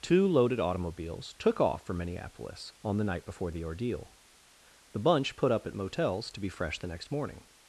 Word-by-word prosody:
Two 185 +3 +7
loaded 125 -8 +5
automobiles 85 -3 -3
took - - +3
off - - +3
for - - -4
Minneapolis 85 0 -8
on 105 -2 0
the 105 - +2
night 90 -6 -2
before 90 - -6
the 85 0 -6
ordeal. 85 +9 -5 0.8
The 110 - -3
Bunch 135 +3 +4
put 135 -4 +4
up 110 -2 +1
at - - -9
motels 95 +2 -1
to - - -11
be 100 - -3
fresh 85 - -4
the 90 - -7
next 85 - -9
morning. 140 -3 -5
100 Hz, 195 wpm, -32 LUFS, 85-120 Hz, 0.8 s, Two